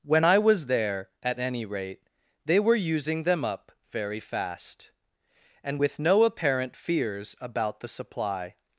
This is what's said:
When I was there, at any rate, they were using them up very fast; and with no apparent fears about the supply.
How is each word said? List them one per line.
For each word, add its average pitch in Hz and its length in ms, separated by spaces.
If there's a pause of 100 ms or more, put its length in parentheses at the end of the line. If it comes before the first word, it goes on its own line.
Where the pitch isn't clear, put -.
When 156 220
I 180 140
was 208 300
there, 104 420 (140)
at 127 160
any 123 260
rate, 98 380 (420)
they 170 160
were 226 140
using 160 480
them 165 220
up 101 280 (180)
very 107 300
fast; - 720 (720)
and 139 180
with 139 200
no 190 260
apparent 131 500
fears 110 680
about 113 400
the 117 80
supply. 101 680 (220)